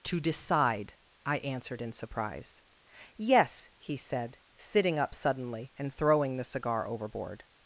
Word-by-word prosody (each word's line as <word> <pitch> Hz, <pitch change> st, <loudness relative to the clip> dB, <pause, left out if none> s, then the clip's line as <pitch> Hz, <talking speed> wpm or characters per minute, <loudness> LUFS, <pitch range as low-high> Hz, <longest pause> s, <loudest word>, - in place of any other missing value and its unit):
"To 175 Hz, -, -1 dB
decide!" 160 Hz, 0 st, +2 dB, 0.3 s
I 145 Hz, +1 st, +1 dB
answered 130 Hz, -3 st, -5 dB
in 115 Hz, -1 st, -6 dB
surprise. 110 Hz, -2 st, -5 dB, 0.5 s
"Yes," 240 Hz, +2 st, +5 dB
he 150 Hz, -, -7 dB
said, 125 Hz, -2 st, -3 dB, 0.2 s
sitting 185 Hz, -7 st, +3 dB
up 140 Hz, -, 0 dB
suddenly 125 Hz, -1 st, 0 dB
and 140 Hz, 0 st, -6 dB
throwing 150 Hz, -3 st, +3 dB
the 125 Hz, -, -4 dB
cigar 120 Hz, -5 st, -1 dB
overboard. 110 Hz, -2 st, -8 dB
130 Hz, 135 wpm, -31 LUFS, 120-150 Hz, 0.5 s, Yes